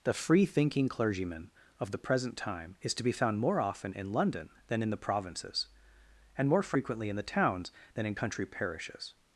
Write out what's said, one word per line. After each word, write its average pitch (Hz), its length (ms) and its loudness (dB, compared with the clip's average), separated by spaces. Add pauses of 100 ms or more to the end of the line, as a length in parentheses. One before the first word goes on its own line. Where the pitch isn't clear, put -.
The 120 100 2
free 185 320 6
thinking 139 440 2
clergyman 92 600 -2 (280)
of 101 120 -4
the 113 60 -4
present 127 400 0
time 90 440 -8
is 123 140 -4
to - 80 -4
be 120 80 4
found 110 280 2
more 160 220 2
often 98 320 -2
in 98 180 -6
London 117 380 0 (180)
than 113 140 0
in 110 80 0
the 104 80 0
provinces, 98 720 -4 (720)
and 139 120 2
more 190 140 4
frequently 113 460 -2
in 101 60 -4
the 104 80 -2
towns 107 480 0 (220)
than 110 120 -2
in 104 100 -2
country 101 340 -2
parishes. - 680 -6 (200)